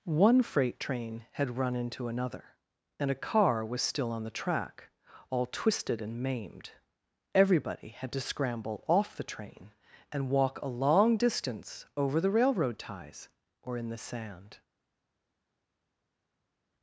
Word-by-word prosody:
One 205 +9 +6
freight 140 - 0
train 115 -3 -5
had 130 -3 -2
run 125 -1 0
into 120 0 -4
another, 125 +1 -5 0.4
and 140 -1 +1
a 135 - -4
car 185 - +3
was 120 +3 -2
still 125 -5 0
on 115 -1 -4
the 110 - -7
track, - - -4 0.4
all 125 -1 0
twisted 125 - 0
and 115 +3 -6
maimed. 125 -8 -5 0.6
Everybody 190 - +4
had 130 +2 -9
to 135 - -1
scramble 115 -6 -3
off 195 +6 +3
the - - -5
train 105 -2 -11 0.4
and 135 -3 -3
walk 135 -1 +3
a - - -6
long 150 - +5
distance 205 - -1
over 140 +2 +1
the 195 +3 +2
railroad 225 - +3
ties - - -11 0.3
or 125 -1 -5
in 115 -1 -5
the 115 - -6
sand. 105 -4 -10
125 Hz, 140 wpm, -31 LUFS, 115-150 Hz, 0.6 s, One